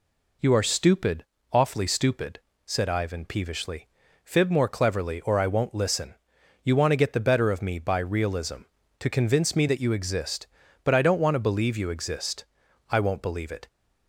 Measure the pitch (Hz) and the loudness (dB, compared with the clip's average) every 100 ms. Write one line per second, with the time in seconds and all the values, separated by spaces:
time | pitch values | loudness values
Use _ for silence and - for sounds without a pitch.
0 | _ _ _ _ 139 117 101 - 175 185 | _ _ _ _ 4 4 2 2 2 4
1 | 104 82 - _ _ 120 - 107 95 - | 0 -4 -10 _ _ 2 2 0 -2 0
2 | 135 127 73 - _ _ - - 95 87 | 0 -2 -10 -12 _ _ -8 -4 -2 -2
3 | 85 87 82 110 85 82 - 80 _ _ | -4 -8 -6 -6 -6 -8 -8 -10 _ _
4 | _ _ - 165 180 170 127 - 120 101 | _ _ -2 2 2 2 0 2 0 0
5 | 85 82 - 101 95 107 123 107 98 - | -4 -4 0 2 2 0 -2 -2 -2 -2
6 | 73 - _ _ _ _ 131 127 151 147 | -6 -16 _ _ _ _ 0 2 4 2
7 | 139 120 110 127 113 95 98 87 82 92 | 2 2 2 2 2 0 -4 -4 -2 -2
8 | 90 107 107 92 78 67 - _ _ _ | 0 0 0 -2 -6 -10 -16 _ _ _
9 | 135 - 117 147 165 160 147 135 120 110 | -4 0 2 2 2 0 0 0 0 -2
10 | 92 92 73 - - _ _ _ - 127 | -2 -4 -4 -10 -12 _ _ _ 2 4
11 | 143 180 156 143 107 101 117 110 90 85 | 4 2 2 2 0 2 0 -2 -4 -6
12 | - 78 - - - _ _ _ _ 113 | -6 -6 -8 -10 -14 _ _ _ _ 0
13 | 101 95 92 85 80 78 - _ _ _ | 0 -2 -4 -6 -8 -12 -16 _ _ _